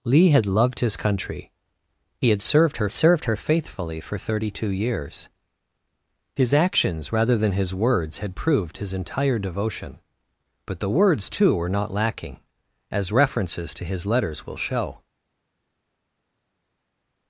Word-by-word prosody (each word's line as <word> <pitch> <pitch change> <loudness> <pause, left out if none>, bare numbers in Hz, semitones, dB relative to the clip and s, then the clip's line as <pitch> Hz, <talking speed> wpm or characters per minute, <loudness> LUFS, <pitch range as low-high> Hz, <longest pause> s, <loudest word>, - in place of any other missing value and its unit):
Lee 150 +9 +5
had 140 -9 +4
loved 115 +5 +1
his 110 -5 +3
country. 100 -2 -4 0.7
He 120 - +2
had 105 -2 +1
served 155 +6 +5
her 105 -3 -1
served 165 +6 +5
her 115 -2 0
faithfully 100 - -3
for 100 +5 -7
thirty 110 +2 -3
two 105 +1 -4
years. 100 -6 -4 1.1
His 130 0 +3
actions 145 - +1
rather 115 +2 +2
than 105 -2 0
his 95 -1 -1
words 95 -7 0
had 100 -3 -6
proved 105 - -1
his 100 -2 -5
entire 120 +7 -2
devotion, 100 +3 -5 0.7
but 95 -2 -8
the 100 - -3
words 165 - +4
too 200 -3 +4
were 85 -2 -3
not 100 +1 -2
lacking, 110 +3 -4 0.5
as 100 -1 -2
references 100 - +1
to - - -6
his 90 +1 -5
letters 100 - -1
will - - -10
show. - - -4
105 Hz, 140 wpm, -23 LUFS, 95-125 Hz, 1.1 s, Lee